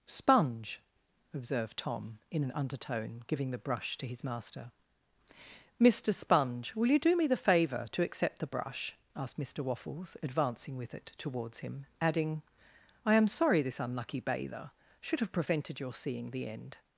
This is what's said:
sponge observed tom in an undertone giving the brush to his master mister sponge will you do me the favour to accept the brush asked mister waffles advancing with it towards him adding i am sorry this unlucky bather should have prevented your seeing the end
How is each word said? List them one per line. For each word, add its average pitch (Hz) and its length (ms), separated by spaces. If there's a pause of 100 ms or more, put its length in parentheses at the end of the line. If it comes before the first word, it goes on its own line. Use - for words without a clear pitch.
sponge 131 760 (520)
observed 120 440
tom 113 420 (120)
in 151 120
an 131 100
undertone 120 720
giving 135 240
the 127 60
brush - 400
to 131 100
his 120 160
master 120 480 (1040)
mister 233 360
sponge 123 640
will 233 140
you 294 100
do 330 160
me 330 120
the 254 100
favour 156 540
to 180 120
accept - 360
the 156 80
brush - 480 (200)
asked 135 220
mister 147 240
waffles 139 600
advancing 135 540
with 123 180
it - 120 (100)
towards 120 420
him 131 260 (140)
adding 156 440 (600)
i 220 100
am 220 120
sorry 208 340
this 131 200
unlucky 123 400
bather 131 500 (300)
should - 180
have 214 140
prevented 156 480
your 127 120
seeing 120 380
the 127 160
end 117 300 (200)